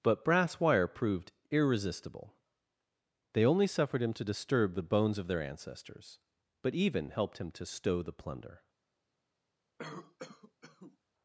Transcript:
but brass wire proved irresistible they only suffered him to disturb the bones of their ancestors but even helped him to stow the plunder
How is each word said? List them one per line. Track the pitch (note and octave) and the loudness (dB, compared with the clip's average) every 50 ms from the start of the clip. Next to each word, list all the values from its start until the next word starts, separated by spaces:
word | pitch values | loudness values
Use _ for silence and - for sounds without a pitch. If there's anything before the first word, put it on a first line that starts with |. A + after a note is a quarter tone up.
| - | 4
but | A#2 G#2+ - - | 4 2 2 2
brass | D#3 E3+ F#3 F3+ E3 - - | 2 4 4 2 0 -2 0
wire | E3+ D#3+ C3+ G2 F2+ | 2 4 4 4 4
proved | E2+ - - B2 G#2+ G2 F2 E2+ - _ _ _ _ | 2 0 -2 0 0 0 -2 -4 -10 _ _ _ _
irresistible | D3 D3+ D3+ C#3 B2 G#2+ G2 F#2 E2 - - - - - - - _ _ _ _ _ _ _ _ _ _ _ _ _ _ _ _ _ _ _ _ - | 2 2 4 4 2 2 0 -4 -6 -6 -12 -14 -14 -14 -18 -18 _ _ _ _ _ _ _ _ _ _ _ _ _ _ _ _ _ _ _ _ 2
they | A2+ A2 | 4 4
only | B2+ E3 F#3+ G3+ | 4 6 4 2
suffered | F#3+ - - D3+ C3+ - B2+ | 0 2 -2 -2 0 0 -2
him | A#2+ A#2 A2+ | -2 -2 -2
to | - A#2 | -4 -4
disturb | G2+ G2+ - - - C#3+ B2 A2 F#2+ F2 | -4 -4 -6 -2 0 2 2 2 2 0
the | G2 E2 | -6 -2
bones | E2 G#2+ G#2 G#2+ G#2+ G#2 | 2 2 2 4 2 0
of | G#2 F2+ | -2 -4
their | E2+ F#2 E2 | -4 -4 -4
ancestors | D2 C#2 D2+ - - - - - - - - - - - - _ _ _ _ _ _ _ _ _ | -4 -6 -8 -12 -12 -14 -14 -14 -18 -18 -20 -20 -20 -20 -20 _ _ _ _ _ _ _ _ _
but | - B2+ - | -6 -4 0
even | E3 G3 G3 B2+ F#2 D2+ C#2 | 0 0 0 0 -2 -4 -4
helped | - A2 G#2 F#2 - | -2 -2 -2 -2 -4
him | - F#2+ D#2+ | -10 -10 -10
to | - - F2+ | -8 -10 -12
stow | - - - - G2 F2+ F2 | -12 -12 -4 -2 0 0 0
the | E2 E2+ D#2+ | -2 -6 -10
plunder | - - D#2 C#2 B1 - - - - _ _ _ _ _ _ _ _ _ _ _ _ _ _ _ _ _ _ _ _ _ _ _ _ - D#3 D3 F3 - _ _ _ - - - _ - - _ _ - - _ _ F#3 - _ _ _ _ _ _ | -12 -12 -10 -10 -10 -12 -16 -20 -20 _ _ _ _ _ _ _ _ _ _ _ _ _ _ _ _ _ _ _ _ _ _ _ _ -14 -14 -14 -16 -18 _ _ _ -20 -20 -20 _ -20 -20 _ _ -20 -20 _ _ -20 -20 _ _ _ _ _ _